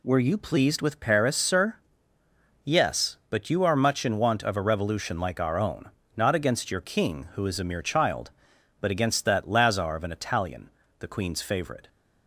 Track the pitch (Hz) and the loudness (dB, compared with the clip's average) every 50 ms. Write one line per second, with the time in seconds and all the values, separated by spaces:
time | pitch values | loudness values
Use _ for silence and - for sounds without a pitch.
0 | - 127 131 131 123 131 190 214 - - 165 135 131 139 156 - 151 151 - _ | 2 2 2 4 4 2 0 -2 -2 0 2 4 4 4 2 0 -2 -4 -4 _
1 | - 117 107 104 110 131 151 - - - 185 185 190 220 - _ _ _ _ _ | 2 4 4 4 4 2 0 0 0 2 2 2 2 0 -2 _ _ _ _ _
2 | _ _ _ _ _ _ _ _ _ _ _ _ _ 143 151 175 131 80 - - | _ _ _ _ _ _ _ _ _ _ _ _ _ 2 4 4 4 4 0 -2
3 | - - - _ _ _ - 107 - - 151 180 185 170 156 135 135 143 139 - | -4 -4 -6 _ _ _ -4 -4 -2 0 0 2 4 4 4 4 4 4 2 2
4 | - 127 107 107 120 117 113 104 - 107 95 101 95 107 110 98 101 104 107 101 | -2 -2 0 2 2 2 2 0 -2 -2 -2 0 2 2 2 2 0 -2 -2 -4
5 | - - 87 82 90 90 85 - 87 80 82 92 107 95 65 50 - - _ _ | -4 -6 -4 -4 -4 -4 -2 -4 -4 -2 0 0 0 -2 -2 -6 -14 -20 _ _
6 | _ _ _ 113 110 127 156 165 139 131 120 - - - 92 92 - - - 208 | _ _ _ 2 2 2 2 2 0 0 0 -2 -4 -6 -6 -6 -6 -4 -2 -2
7 | 196 110 78 69 67 82 - - 98 98 87 95 90 87 87 85 80 - - 156 | -2 -2 -4 -6 -12 -10 -6 -4 -4 -4 -2 -4 -4 -4 -4 -4 -6 -2 0 0
8 | 151 110 71 58 58 - _ _ _ _ _ _ _ _ _ _ - 101 98 87 | 0 0 -2 -4 -10 -14 _ _ _ _ _ _ _ _ _ _ -4 -2 0 0
9 | 117 113 - - - - 101 92 - 80 101 117 120 117 101 95 87 80 78 80 | 0 0 0 0 0 2 0 0 0 0 2 4 4 4 2 0 -4 -4 -4 -6
10 | 85 87 82 - - - 127 113 95 82 62 57 50 - _ _ _ _ _ _ | -6 -8 -10 -10 -6 -2 -2 -2 -2 -4 -8 -14 -18 -20 _ _ _ _ _ _
11 | - - - - 98 90 82 - - - 101 92 87 - - - - - _ _ | -14 -10 -6 -4 -4 -4 -4 -6 -4 -4 -4 -4 -4 -8 -12 -16 -18 -20 _ _
12 | _ _ _ _ _ | _ _ _ _ _